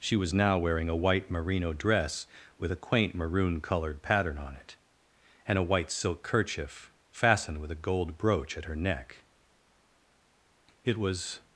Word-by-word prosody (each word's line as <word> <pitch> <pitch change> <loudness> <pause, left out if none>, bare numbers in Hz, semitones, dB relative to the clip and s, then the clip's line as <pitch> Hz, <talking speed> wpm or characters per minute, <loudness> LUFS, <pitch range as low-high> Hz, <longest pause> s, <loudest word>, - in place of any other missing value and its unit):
She 115 - +1
was 95 -4 +1
now 100 -1 +5
wearing 85 -1 0
a 80 - 0
white 95 +2 +2
merino 85 0 -1
dress 105 +8 +1 0.3
with - - -4
a - - -6
quaint 110 -7 +3
maroon 85 0 0
coloured 80 -5 -3
pattern 90 -8 +1
on 70 -1 -11
it, - - -18 0.7
and 100 -3 +2
a 90 -2 0
white 90 -5 +2
silk - - -2
kerchief - - -2 0.2
fastened 75 - +3
with 75 0 -10
a 80 -1 -9
gold 90 -3 -2
brooch 100 -6 0
at - - -9
her 80 - -8
neck. 80 -4 -3 1.7
It 120 -3 +1
was 95 -4 -3
90 Hz, 160 wpm, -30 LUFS, 80-95 Hz, 1.7 s, now